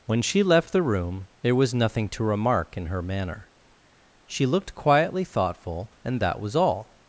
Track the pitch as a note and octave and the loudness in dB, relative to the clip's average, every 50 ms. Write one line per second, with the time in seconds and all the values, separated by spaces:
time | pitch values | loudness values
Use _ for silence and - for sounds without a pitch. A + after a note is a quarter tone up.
0 | _ - A2 A#2+ A#2 - - G3 G3+ F#3 E3 E3 E3 - - F#3 F3 C3 G#2 F#2 | _ 0 0 0 0 2 2 2 4 6 4 4 4 2 -2 0 2 2 0 0
1 | F2 F2 F2+ F#2+ F#2 - _ _ - B2 B2 B2+ C3+ A#2+ B2 A#2+ A#2 G#2+ - A#2 | 0 -4 -6 -8 -10 -14 _ _ 0 0 2 2 2 2 2 0 0 0 0 -2
2 | G#2+ G2 - - A2+ G#2+ G#2+ G#2 G#2+ B2 B2 F#2 E2 - - G2 F2+ D#2+ F#2+ F#2 | -4 -4 -4 -2 0 0 0 0 2 2 2 0 -2 -4 -8 -10 -6 -6 -6 -4
3 | E2+ F#2 F#2+ G2 F#2+ F2 - G#2+ - _ _ _ _ _ _ _ _ _ _ _ | -4 -4 -4 -4 -6 -6 -8 -12 -16 _ _ _ _ _ _ _ _ _ _ _
4 | _ _ _ _ _ - - - C#3 B2+ C#3+ G3 G3 - - - - D3 C#3+ D3 | _ _ _ _ _ -14 -4 -2 0 0 0 -2 -2 -6 -16 -2 2 4 4 4
5 | E3 - - F#3 F#3 - - A2+ F#2+ F2 E2+ - - F2+ E2 E2+ G2 - _ _ | 4 2 -2 -6 -6 -4 -2 0 0 0 -2 -6 -10 -8 -8 -8 -8 -10 _ _
6 | _ A#2+ B2+ A#2 G2+ F2 - - G#2 G#2 A2 D#3+ F#3 D#3+ F#2 G2 A2 - _ _ | _ -6 -2 0 0 -2 -2 -2 -6 -4 0 0 0 0 0 -2 -8 -18 _ _
7 | _ | _